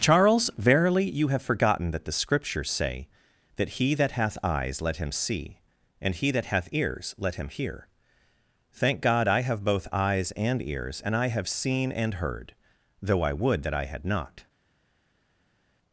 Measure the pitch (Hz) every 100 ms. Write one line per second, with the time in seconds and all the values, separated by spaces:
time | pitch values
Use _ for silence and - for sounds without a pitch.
0 | - 170 202 233 - - 104 143 180 185
1 | 196 143 147 131 - 113 110 101 85 78
2 | - - - 143 - 78 71 - 69 64
3 | 67 _ _ _ _ - 98 - 131 147
4 | 139 123 107 - 92 76 65 67 82 80
5 | 76 - - 82 - - _ _ _ _
6 | 98 87 139 127 - 95 - 151 101 62
7 | - - 95 87 71 - 117 - - _
8 | _ _ _ _ _ _ _ - 131 127
9 | 127 117 107 107 127 107 98 101 - 98
10 | 98 98 90 - 110 127 73 69 62 -
11 | 104 113 127 117 90 - 135 131 131 -
12 | 113 90 80 57 55 _ _ _ _ _
13 | 95 95 76 71 120 92 73 71 69 69
14 | 87 101 67 - _ _ _ _ _ _
15 | _ _ _ _ _ _ _ _ _